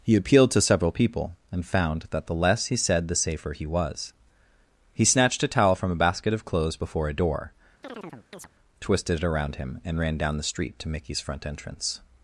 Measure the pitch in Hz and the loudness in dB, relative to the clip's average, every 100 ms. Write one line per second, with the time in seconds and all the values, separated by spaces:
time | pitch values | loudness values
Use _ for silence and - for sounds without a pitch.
0 | - 107 92 135 131 107 - 95 85 - | 4 2 6 6 8 4 4 4 2 2
1 | 117 - 78 87 _ 90 87 95 82 80 | 0 0 -6 -10 _ -6 -2 0 0 -2
2 | - 78 - 85 87 110 - 120 - 85 | -4 -6 -4 2 2 2 0 -2 2 0
3 | 85 87 - 78 78 73 76 85 78 - | 2 -2 -2 -4 -6 -8 -4 -2 -2 -6
4 | - _ _ _ _ _ _ _ _ - | -14 _ _ _ _ _ _ _ _ 0
5 | 113 131 127 - 143 127 98 92 95 85 | 2 4 2 2 0 4 4 4 0 2
6 | 85 87 107 110 - 90 80 - 85 82 | 0 2 -4 -4 -2 -2 -2 -4 -6 -4
7 | 76 76 87 69 - _ _ _ - 226 | -4 0 0 -2 -8 _ _ _ -16 -14
8 | 185 131 _ - - _ _ _ - 95 | -14 -18 _ -20 -20 _ _ _ 0 0
9 | - 82 85 78 73 - 65 62 85 82 | 2 -2 0 0 -2 -6 -8 -8 -6 -2
10 | 80 78 76 76 - - 67 - - 78 | -2 0 -2 -2 -6 -6 -8 -6 -8 -8
11 | - 71 - 69 76 73 - - - - | -8 -10 -8 -8 -8 -10 -12 -10 -10 -10
12 | - _ | -18 _